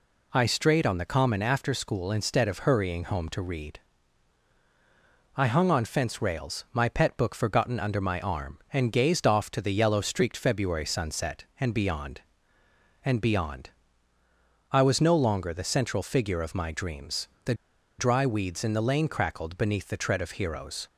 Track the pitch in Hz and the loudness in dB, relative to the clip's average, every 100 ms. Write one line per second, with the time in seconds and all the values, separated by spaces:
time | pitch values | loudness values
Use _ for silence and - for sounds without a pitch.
0 | _ _ _ 135 117 - 156 156 143 90 | _ _ _ 0 2 2 4 4 2 0
1 | - 131 131 101 110 135 - 127 - 104 | 0 2 2 2 0 0 -2 -6 -4 -4
2 | 90 107 - 139 107 87 - 120 92 87 | -2 -2 0 0 0 0 2 2 2 -4
3 | 85 95 80 - 90 82 76 - _ _ | -2 -4 -4 -6 -6 -6 -8 -14 _ _
4 | _ _ _ _ _ _ _ _ _ _ | _ _ _ _ _ _ _ _ _ _
5 | _ _ _ - 131 139 185 147 110 156 | _ _ _ 0 2 4 4 4 2 0
6 | 123 - 104 80 71 - - 120 117 - | -2 -2 -2 -2 -6 -10 -6 0 0 4
7 | 160 - 120 - 117 120 113 120 104 101 | 2 2 -4 0 0 2 0 -2 -2 -2
8 | 95 87 98 80 67 - _ 143 123 120 | -2 -2 -4 -4 -6 -16 _ -2 2 2
9 | 139 175 117 107 - - 101 98 110 104 | 2 4 4 4 0 -4 -2 2 4 2
10 | - - 120 - 139 107 95 80 78 - | 0 0 -2 0 -2 0 -2 -2 -2 -4
11 | 80 - 82 71 - _ 127 107 98 76 | -4 -4 -6 -8 -18 _ -2 0 0 -2
12 | 71 69 _ _ _ _ _ _ _ _ | -6 -14 _ _ _ _ _ _ _ _
13 | 135 120 117 101 78 67 - _ _ _ | 0 2 2 0 -2 -8 -16 _ _ _
14 | _ _ _ _ _ _ _ 135 135 127 | _ _ _ _ _ _ _ 4 4 4
15 | 160 170 120 101 87 85 - 143 117 101 | 4 6 4 2 -2 -6 -2 -2 0 -4
16 | - 139 104 87 80 95 82 80 90 73 | 0 -2 0 -2 -2 -4 -4 -6 -6 -8
17 | 69 - - _ - 117 _ _ _ - | -8 -8 -8 _ -4 -4 _ _ _ -2
18 | 123 123 135 107 92 85 113 110 113 139 | 2 2 2 0 -2 -2 0 2 2 2
19 | 156 - 87 - 82 87 110 101 - 104 | 0 0 -2 -2 -10 -2 0 0 -4 -6
20 | - 95 87 - 92 71 69 - - | -2 -2 -2 -4 -4 -4 -10 -12 -12